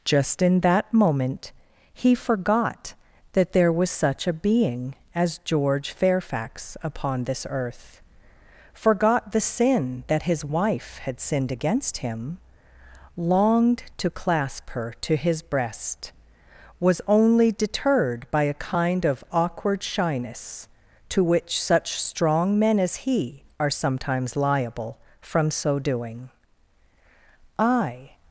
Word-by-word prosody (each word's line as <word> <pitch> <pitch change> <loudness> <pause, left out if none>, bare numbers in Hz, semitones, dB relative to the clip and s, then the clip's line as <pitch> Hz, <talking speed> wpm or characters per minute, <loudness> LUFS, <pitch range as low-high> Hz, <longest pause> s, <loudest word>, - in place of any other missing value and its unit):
Just 140 +2 +2
in 180 0 +4
that 180 +6 +2
moment 140 - +2 0.4
he 250 0 +4
forgot 225 -2 -1 0.4
that 185 -2 +2
there 175 -2 +5
was 180 +2 +1
such 150 +2 +1
a 175 - +1
being 160 - 0 0.2
as 170 -1 0
George 140 -4 -1
Fairfax 185 -11 -2
upon 140 -5 -4
this 130 +1 -3
earth; 125 -3 -8 0.7
forgot 220 +1 +2
the 220 - +1
sin 145 - +1
that 155 0 0
his 165 -2 -1
wife 165 +8 -3
had 130 -2 -5
sinned 135 -4 0
against 155 - -1
him; 125 +8 -7 0.8
longed 220 +8 +3
to 180 - -1
clasp 160 -6 -3
her 115 -2 -7
to 160 - +1
his 160 +1 -1
breast; 125 -8 -4 0.7
was 180 -1 +4
only 225 +2 +6
deterred 210 - 0
by 150 - +2
a 145 0 0
kind 175 +2 -1
of 135 -6 0
awkward 175 +4 -1
shyness 150 - -3 0.4
to 190 - +2
which 170 0 +1
such 170 -2 +2
strong 170 +5 +2
men 215 0 +4
as 180 +4 0
he 170 - -2 0.2
are 150 -1 +1
sometimes 130 -2 -1
liable 125 -6 -2 0.2
from 155 -2 0
so 145 -1 0
doing. 125 -3 -5 1.3
"I 215 - 0
165 Hz, 125 wpm, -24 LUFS, 135-195 Hz, 1.3 s, only